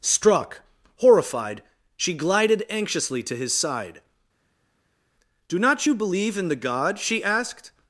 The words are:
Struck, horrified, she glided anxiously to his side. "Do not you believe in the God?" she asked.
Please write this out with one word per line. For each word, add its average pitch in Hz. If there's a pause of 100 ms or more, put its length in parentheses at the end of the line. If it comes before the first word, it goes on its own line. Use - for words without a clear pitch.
Struck, - (360)
horrified, 131 (320)
she -
glided 202
anxiously 170
to 123
his 120
side. 117 (1500)
"Do 175
not 277
you 302
believe 202
in 190
the 147
God?" 131
she 220
asked. 214 (180)